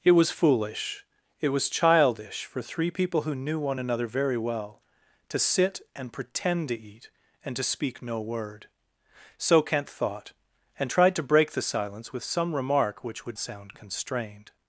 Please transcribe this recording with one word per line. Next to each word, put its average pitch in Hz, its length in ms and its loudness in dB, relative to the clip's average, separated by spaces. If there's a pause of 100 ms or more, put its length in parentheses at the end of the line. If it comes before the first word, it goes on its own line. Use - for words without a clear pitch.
It 180 80 8
was 170 200 6
foolish, 113 720 0 (360)
it 147 80 0
was 135 200 -2
childish 135 760 2
for - 160 -8
three 165 280 -4
people 175 320 0
who 143 140 -4
knew 147 240 -4
one 139 200 -2
another 120 300 -2
very 131 300 0
well, 110 440 -6 (460)
to - 100 -6
sit - 440 0 (120)
and 127 180 -10
pretend 165 580 -4
to 117 100 -4
eat, 107 300 -20 (340)
and 131 120 -6
to 135 80 -4
speak - 380 -4
no 117 200 -4
word; 107 460 -8 (680)
so 160 240 6
Kent 147 280 -4
thought, 104 420 -6 (460)
and 131 120 -2
tried 180 260 4
to 160 60 -2
break 151 300 4
the - 100 -2
silence 104 520 -6
with 123 100 -6
some 170 320 -2
remark 131 480 0
which 113 220 -8
would 113 120 -8
sound 101 360 -12
constrained. 104 760 -8 (180)